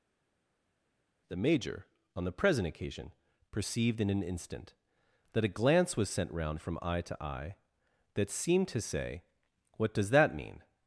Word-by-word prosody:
The -, -, -8 dB
major, -, -, +1 dB, 0.3 s
on 90 Hz, -, -4 dB
the 90 Hz, -, -2 dB
present -, -, +3 dB
occasion, -, -, -9 dB, 0.4 s
perceived 115 Hz, -1 st, 0 dB
in 100 Hz, -2 st, +2 dB
an 100 Hz, 0 st, +1 dB
instant, 90 Hz, -2 st, -8 dB, 0.6 s
that 110 Hz, -1 st, +2 dB
a -, -, +3 dB
glance 150 Hz, -, +4 dB
was 105 Hz, -4 st, +1 dB
sent -, -, -2 dB
round 80 Hz, -1 st, -4 dB
from 85 Hz, -1 st, -5 dB
eye 85 Hz, -1 st, -1 dB
to 85 Hz, -, -10 dB
eye, 75 Hz, +6 st, -7 dB, 0.6 s
that 100 Hz, -1 st, 0 dB
seemed 180 Hz, -, +3 dB
to 120 Hz, -, -2 dB
say," -, -, -5 dB, 0.5 s
What 110 Hz, 0 st, 0 dB
does 105 Hz, -3 st, 0 dB
that 145 Hz, -, +7 dB
mean 75 Hz, -, -11 dB
100 Hz, 155 wpm, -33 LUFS, 85-115 Hz, 0.6 s, that